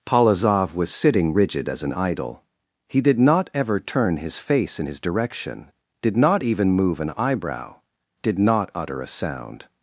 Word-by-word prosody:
Polozov 105 -6 +3
was 85 0 -2
sitting 80 -2 +2
rigid 100 -1 +1
as - - -5
an - - -3
idol; 85 -10 -4 0.5
he 135 - +2
did 140 -2 +3
not 155 +9 +5
ever 115 -8 -1
turn 85 -3 -1
his 80 +1 -7
face 135 - -1
in 80 - -4
his 70 -1 -8
direction, 110 +7 -5 0.3
did 115 -1 0
not 195 +10 +4
even 105 -5 +1
move 95 -3 +1
an 80 0 -4
eyebrow, - - -3 0.5
did - - -1
not 105 -1 +2
utter 65 -1 -6
a - - -10
sound. - - -7
100 Hz, 170 wpm, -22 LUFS, 85-120 Hz, 0.5 s, not